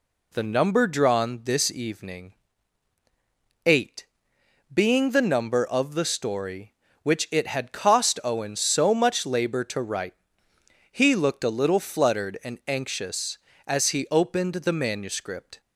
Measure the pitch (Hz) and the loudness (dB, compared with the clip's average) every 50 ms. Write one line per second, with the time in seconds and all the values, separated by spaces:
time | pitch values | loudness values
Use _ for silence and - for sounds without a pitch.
0 | _ _ _ _ _ _ - 117 110 110 107 123 156 196 190 247 247 190 147 143 | _ _ _ _ _ _ -6 -6 -4 0 0 2 2 2 2 2 2 2 2 4
1 | 143 131 120 117 113 117 123 117 113 123 123 147 - - - 123 120 110 101 - | 4 4 4 4 0 -2 -6 -8 -4 -2 0 0 0 -2 -4 -6 -8 -8 -8 -8
2 | 98 95 92 90 90 92 _ _ _ _ _ _ _ _ _ _ _ _ _ _ | -12 -12 -12 -12 -14 -18 _ _ _ _ _ _ _ _ _ _ _ _ _ _
3 | _ _ _ _ _ _ _ _ _ _ _ _ _ 170 160 135 - - _ - | _ _ _ _ _ _ _ _ _ _ _ _ _ 4 4 4 4 -4 _ -20
4 | - _ _ _ _ _ _ _ _ _ _ _ _ _ 135 175 208 220 247 262 | -20 _ _ _ _ _ _ _ _ _ _ _ _ _ 0 2 2 4 4 2
5 | 269 269 233 277 254 190 139 120 117 113 120 123 117 - 120 127 135 147 147 160 | 2 2 2 2 2 4 2 0 0 0 0 0 0 2 0 -2 -2 -2 -4 -4
6 | 165 - - - - 113 101 98 98 95 95 95 101 - _ _ _ _ _ _ | -2 -2 -4 -4 -4 -4 -4 -4 -6 -6 -10 -12 -14 -18 _ _ _ _ _ _
7 | _ 147 160 156 - _ 160 156 147 - - 135 123 - - - - 202 214 247 | _ 0 0 0 -2 _ -2 -2 -2 -2 -6 -6 -6 -6 -14 2 4 6 6 6
8 | 233 - - - - 123 117 113 107 104 107 - - - - - 151 190 226 226 | 4 0 -2 -2 -4 -4 -4 -4 -6 -8 -6 -4 -2 0 2 4 4 4 4 4
9 | 233 240 233 - - 139 127 120 120 123 123 127 123 - - 135 123 107 107 95 | 2 2 0 0 -4 0 0 0 0 0 -2 -4 -4 -4 -4 -6 -4 -4 -4 -6
10 | 92 92 _ _ _ _ _ _ _ _ _ _ _ _ _ _ _ _ _ - | -6 -8 _ _ _ _ _ _ _ _ _ _ _ _ _ _ _ _ _ 2
11 | 262 285 269 202 147 139 - _ - 117 110 117 135 151 185 196 - - - 151 | 4 4 4 4 2 0 0 _ -4 -2 0 0 0 2 2 0 -2 -4 0 2
12 | 143 123 110 104 101 98 98 - - 127 120 - _ - 139 131 131 - - - | 2 2 2 0 -4 -8 -10 -10 -12 -12 -12 -10 _ -6 -6 -6 -6 -6 -8 -8
13 | 104 92 - - - - - _ _ _ _ _ _ - 139 143 - - - 143 | -8 -8 -8 -8 -8 -8 -10 _ _ _ _ _ _ -4 -2 0 0 0 0 -2
14 | 135 - 156 160 180 - - 180 180 180 170 180 - 180 170 160 139 113 104 104 | -2 2 2 2 2 2 0 -2 -2 -2 -4 -2 -2 0 0 0 -2 -2 -2 -4
15 | 101 95 - - _ - 92 87 _ _ - _ _ _ _ | -6 -8 -10 -10 _ -8 -10 -10 _ _ -20 _ _ _ _